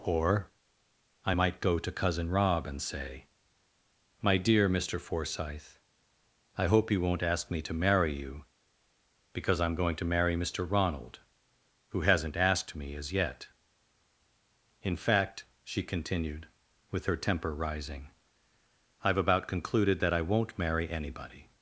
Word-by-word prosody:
Or, 90 +3 +1 0.7
I 95 - +2
might 90 0 +2
go 85 -4 +2
to 95 - -4
Cousin 85 -3 -1
Rob 95 -4 +2
and 70 -2 -8
say, 65 -1 -6 1.0
'My 95 -1 +5
dear 105 +1 +5
Mister 90 -1 -1
Forsyth, 80 -2 -6 0.8
I - - +1
hope 110 0 +5
you 100 - +3
won't 90 0 0
ask 85 0 0
me 85 -3 -3
to 80 - -6
marry 85 -3 +3
you, 70 +1 -10 0.9
because 95 -3 0
I'm 85 -1 +1
going 85 -1 0
to 85 - -5
marry 85 0 +2
Mister 85 +1 -2
Ronald, 90 -10 -1 0.7
who - - -3
hasn't 80 -4 +4
asked 90 -1 +2
me 70 -1 -8
as 75 +1 -7
yet. 85 -11 -1 1.3
In - - -1
fact," - - +1 0.2
she - - -3
continued, 80 -3 -4 0.5
with - - -4
her - - +1
temper 80 - -1
rising, 75 -2 -6 0.9
"I've - - +2
about - - +3
concluded 95 +2 +1
that 85 -1 +2
I 85 - +2
won't 110 +6 0
marry 85 -1 0
anybody!" 80 -3 -9
85 Hz, 140 wpm, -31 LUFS, 80-95 Hz, 1.3 s, My